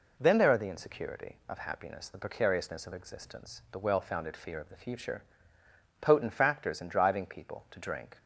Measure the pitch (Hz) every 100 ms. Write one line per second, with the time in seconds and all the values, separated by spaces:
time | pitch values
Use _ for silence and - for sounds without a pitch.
0 | _ _ 139 226 180 117 101 85 - -
1 | 80 - - - - - - 82 82 -
2 | - 95 104 - 107 90 - 82 - 92
3 | - - - - - - - 95 104 95
4 | - 90 80 - - 80 76 - - 123
5 | - - - _ _ _ _ _ _ _
6 | - 151 113 - 135 147 92 80 87 95
7 | 95 98 90 - 76 - - - 92 73
8 | 55 -